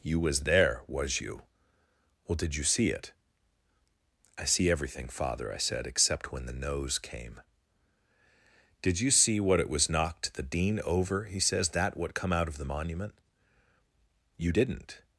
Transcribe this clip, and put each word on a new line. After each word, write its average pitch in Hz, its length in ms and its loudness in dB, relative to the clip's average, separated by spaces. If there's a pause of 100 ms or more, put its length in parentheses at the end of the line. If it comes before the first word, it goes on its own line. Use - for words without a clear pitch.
'You 78 180 0
was 73 220 2
there, 78 460 4
was 69 340 -4
you? - 220 -10 (840)
Well 87 80 0
did 76 200 -4
you 73 80 -4
see 104 260 2
it?' - 240 -6 (1200)
'I - 80 -8
see 90 260 4
everything, 69 360 -2
father,' 60 460 -4
I - 40 -8
said, 60 280 -2
'except - 460 0
when 65 140 -8
the 62 80 -8
nose 69 440 -4
came.' 58 440 -12 (1400)
'Did 90 180 2
you 131 120 2
see 110 280 6
what 95 200 4
it - 100 0
was 73 200 2
knocked 80 440 -2
the - 100 -6
Dean 92 360 0
over?' 95 460 0
he 98 140 -8
says, 95 300 2
'that 87 300 0
what 82 160 -4
come 92 180 -2
out 85 160 2
of 73 100 -8
the 71 60 -8
monument? 82 500 -6 (1200)
You 82 160 0
didn't? - 520 0 (180)